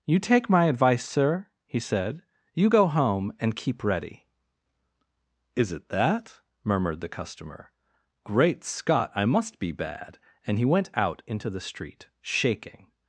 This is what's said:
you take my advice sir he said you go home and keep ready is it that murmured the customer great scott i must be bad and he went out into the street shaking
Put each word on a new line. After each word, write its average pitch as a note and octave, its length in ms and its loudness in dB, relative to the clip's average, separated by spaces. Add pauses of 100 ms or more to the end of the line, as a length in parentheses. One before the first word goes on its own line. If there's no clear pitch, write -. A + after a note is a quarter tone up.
you D#3+ 140 2
take A#3+ 300 2
my F3 160 6
advice B2+ 400 4
sir D3+ 420 0 (180)
he - 140 -4
said A2 420 -4 (320)
you G3 160 2
go G#3+ 200 6
home A2 520 0
and A2+ 160 0
keep - 280 -6
ready - 420 -4 (1300)
is A2+ 160 0
it - 180 -10
that C#3 500 -2 (240)
murmured F#2 360 0
the E2+ 80 -8
customer - 640 -14 (520)
great C3 400 0
scott - 520 -2
i G2+ 100 2
must G#3+ 340 0
be F2 120 -4
bad - 460 -10 (280)
and G#2 120 -2
he A#2+ 80 0
went F#3 280 0
out F#2 320 -2
into G#2+ 240 -6
the F#2+ 100 -8
street - 480 -14 (140)
shaking - 680 -4 (180)